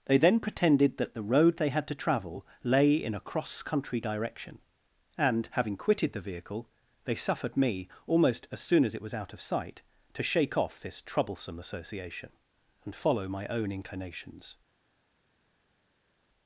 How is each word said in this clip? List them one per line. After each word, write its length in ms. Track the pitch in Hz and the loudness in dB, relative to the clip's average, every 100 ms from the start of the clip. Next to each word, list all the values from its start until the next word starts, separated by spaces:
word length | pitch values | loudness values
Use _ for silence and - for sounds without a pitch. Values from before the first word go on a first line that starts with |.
They 120 | - 135 | 4 6
then 220 | 160 226 | 8 6
pretended 580 | 214 - 170 139 139 - | 0 2 6 6 6 2
that 160 | 120 | -4
the 80 | 117 | -4
road 360 | 104 131 165 165 | 2 6 6 4
they 120 | 151 | 0
had 180 | 143 143 | 0 -4
to 80 | |
travel 500 | 143 - 123 92 85 - _ | -4 0 -2 -2 -10 -14 _
lay 300 | 120 131 147 | 2 4 6
in 200 | 151 - | 4 0
a 60 | 104 | -6
cross 420 | - 165 - - | -4 -6 -6 -10
country 380 | - 147 - 117 | -4 -4 -2 -4
direction; 580 | 110 107 113 - - - _ _ _ _ _ | -2 -2 -4 -8 -16 -16 _ _ _ _ _
and, 320 | - 143 113 113 | 0 2 2 0
having 260 | - 113 98 | -2 -2 -2
quitted 360 | - 208 156 | 2 2 0
the 80 | 107 | -4
vehicle, 460 | 95 87 - 104 120 _ _ _ | -8 -10 -8 -8 -8 _ _ _
they 100 | - | -4
suffered 420 | 113 - 160 120 | -2 -2 -2 -2
me, 320 | - 135 95 90 - - | 0 0 0 -8 -16 0
almost 400 | 165 151 117 - | 4 4 2 -8
as 100 | - | -10
soon 220 | - 170 | 2 4
as 120 | 120 | 4
it 60 | 110 | 0
was 120 | 107 | -8
out 180 | 113 98 | -8 -8
of 100 | - | -12
sight, 420 | - 160 85 - _ _ _ | -6 -4 -4 -14 _ _ _
to 100 | - | -6
shake 340 | - 175 147 156 | -2 0 0 0
off 220 | 92 - | -2 -6
this 240 | 95 - | -12 -12
troublesome 560 | - - 107 95 - 85 | -4 -2 -2 -6 -10 -10
association, 720 | - 92 82 101 87 - - _ _ _ _ _ | -10 -10 -8 -10 -10 -12 -14 _ _ _ _ _
and 120 | 107 | -14
follow 320 | - 160 117 95 | -2 0 0 -2
my 180 | 98 | -6
own 260 | 101 117 104 | -4 -4 -4
inclinations. 840 | 95 - 92 92 - - 87 - - _ _ _ _ _ _ _ _ _ _ _ _ _ _ _ _ _ _ | -6 -8 -10 -10 -12 -16 -16 -18 -18 _ _ _ _ _ _ _ _ _ _ _ _ _ _ _ _ _ _